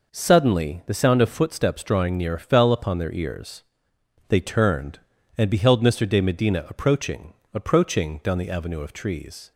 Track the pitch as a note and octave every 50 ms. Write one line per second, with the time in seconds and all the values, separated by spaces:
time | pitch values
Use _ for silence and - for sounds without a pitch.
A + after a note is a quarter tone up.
0 | _ _ _ - - - F3 E3+ D3 B2 G2 E2+ D#2+ D2 D#2+ F2 - - G#2 -
1 | - C3 B2 B2+ A#2 - - - D#3+ D#3+ - - - F#2+ - - - - A2 F#2+
2 | F2+ F2 F2+ F2+ F2 E2 E2+ D#2+ - _ C#3 B2 A#2+ A#2+ A#2+ - - G2+ F2+ F2
3 | E2+ D#2 - F2+ D#2+ C2+ G#1+ G1+ - - - - _ _ _ _ _ _ _ _
4 | _ _ _ _ _ _ A2 F#2 - - - A2+ A2 G#2 E2+ C#2 C#2 C#2+ - -
5 | _ _ _ _ _ _ _ - A2+ G2 G#2+ G2+ G2+ B2+ B2+ G#2+ A#2 A#2+ A2+ -
6 | A#2 G2+ G#2+ G2+ F#2+ F#2+ F2 - A2 G#2+ F#2+ E2+ D2 - - - - C#3+ C#3+ -
7 | - - C#2+ A1+ - - - _ _ _ - A2 - - - E3+ F3+ - - A2
8 | E2+ D2+ D#2 D2+ _ G2 F#2 F2+ F2+ F#2+ F#2 F2 D#2+ E2+ E2+ D#2 D2 C#2+ - -
9 | - G#2+ F2 D2 C2+ C2 - - - - _